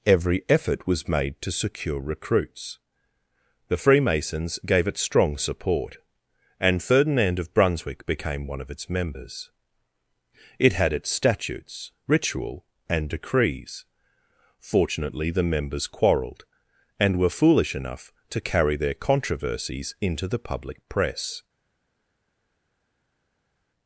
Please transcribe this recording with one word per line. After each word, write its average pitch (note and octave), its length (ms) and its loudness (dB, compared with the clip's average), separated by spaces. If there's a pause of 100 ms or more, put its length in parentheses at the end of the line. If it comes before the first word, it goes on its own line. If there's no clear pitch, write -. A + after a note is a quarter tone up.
Every F2+ 440 4
effort C3+ 380 2
was F2+ 200 0
made C#2+ 340 -2
to - 100 -6
secure - 500 -6
recruits. - 800 -4 (880)
The F2+ 100 0
Freemasons E2+ 880 2
gave F#2 220 2
it G2 100 -6
strong D#2+ 400 2
support, - 600 -4 (640)
and F#2 220 2
Ferdinand B2+ 560 4
of E2+ 160 -6
Brunswick F2 540 2
became D2 420 -4
one C#2 140 -8
of C#2 100 -12
its - 180 -12
members. E2+ 600 -6 (1040)
It B2 160 6
had D#2+ 200 2
its - 180 -4
statutes, - 800 -2 (160)
ritual, C2 580 -2 (240)
and D#2 200 0
decrees. D2+ 760 -2 (760)
Fortunately D#2+ 720 0
the F2 120 0
members D2 440 -2
quarrelled, D2+ 560 0 (560)
and G2 180 2
were F2+ 120 4
foolish D3+ 440 4
enough C2 380 -10 (200)
to - 100 -4
carry D2+ 340 2
their D2 200 -2
controversies C#2 1040 -4
into F2+ 260 -2
the G#2+ 120 -2
public - 500 -8
press. - 540 -4 (2500)